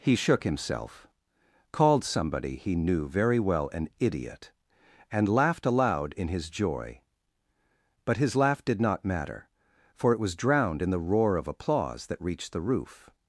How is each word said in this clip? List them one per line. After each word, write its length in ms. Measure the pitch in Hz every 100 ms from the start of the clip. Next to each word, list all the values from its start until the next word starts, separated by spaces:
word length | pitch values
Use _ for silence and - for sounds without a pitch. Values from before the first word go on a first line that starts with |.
He 120 | 143
shook 320 | 120 - 135 104
himself, 600 | 73 - 60 58 - - _ _ _ _ _ _
called 320 | - 151 143 -
somebody 500 | - 80 69 67 67
he 180 | 101
knew 320 | 85 82 85 71
very 320 | 87 113 120
well 320 | 95 82 71
an 160 | 85 78 _
idiot, 520 | 120 69 58 - - _ _ _ _ - _
and 160 | 107 104
laughed 380 | 117 151 165 131
aloud 480 | 123 123 78 73
in 160 | - 85
his 200 | 90 80
joy; 520 | - 98 65 58 60 _ _ _ _ _ _ _ _ _ _ -
but 100 | 113
his 180 | 143
laugh 300 | 135 139 143
did 160 | - 107
not 240 | 113 95
matter, 460 | 98 87 67 53 - _ _ _ _ _
for 160 | 123
it 60 | 113
was 160 | 104 85
drowned 460 | 120 147 107 76
in 80 | 90
the 100 | 90
roar 340 | 82 107 110 87
of 140 | 71
applause 560 | - - 147 71 58 -
that 160 | -
reached 320 | 85 85 -
the 80 | 87
roof. 480 | 92 117 - - - _